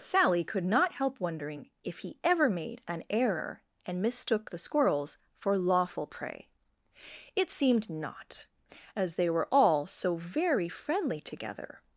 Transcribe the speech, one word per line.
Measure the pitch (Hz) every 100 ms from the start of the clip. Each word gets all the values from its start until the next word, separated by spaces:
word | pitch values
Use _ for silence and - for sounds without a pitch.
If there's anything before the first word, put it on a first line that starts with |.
Sally | - 381 294 175
could | - 196
not | 180 226 349
help | - 269 269
wondering | 175 160 151 147 - _
if | - -
he | 175 -
ever | - 349 277
made | 175 160 - -
an | 170 -
error | 220 247 165 - - _ _
and | - 180
mistook | 214 254 - 214 -
the | 170
squirrels | - 294 240 147 147 - _
for | _ 202 196
lawful | 180 180 180 - 147
prey. | - - - - _ _ _ _ _ - - -
It | - 370
seemed | - 269 240 214
not, | 156 151 - - - - _ _ - - -
as | 185 160
they | 175
were | 165 -
all | 277 214 151 156
so | - 180 170
very | 170 233 359 247 170
friendly | - - 359 320 156
together. | - - 113 104 - - _